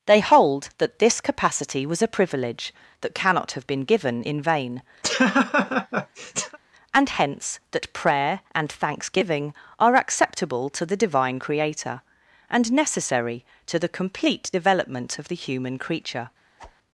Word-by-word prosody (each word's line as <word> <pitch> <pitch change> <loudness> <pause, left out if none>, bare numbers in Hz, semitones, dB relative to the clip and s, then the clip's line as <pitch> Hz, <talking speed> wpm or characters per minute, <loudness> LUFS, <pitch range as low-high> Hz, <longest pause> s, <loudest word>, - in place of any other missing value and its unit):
They 210 0 +9
hold 175 - +6
that - - -1
this 225 +2 +4
capacity 160 - -1
was 170 +6 -3
a 225 0 +1
privilege 140 - -2 0.3
that - - -6
cannot - - +2
have 135 -3 -11
been 135 -1 -3
given 130 - +1
in 150 +3 -4
vain, 130 -6 -1 2.1
and 275 0 +6
hence 140 -1 -2
that - - -4
prayer 145 +7 +1 0.2
and 155 -3 -1
thanksgiving 150 -1 -2 0.2
are 235 +4 +6
acceptable 140 - +1
to 175 +5 -4
the 200 +4 -2
divine 130 - +1
Creator, 150 +1 -3 0.5
and 240 0 +2
necessary 130 - 0 0.2
to 170 - -1
the 175 0 -2
complete 195 - -2
development 180 -11 0
of 150 - -13
the 175 -1 -7
human 130 -1 -5
creature. 130 -8 -6
150 Hz, 130 wpm, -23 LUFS, 135-195 Hz, 2.1 s, They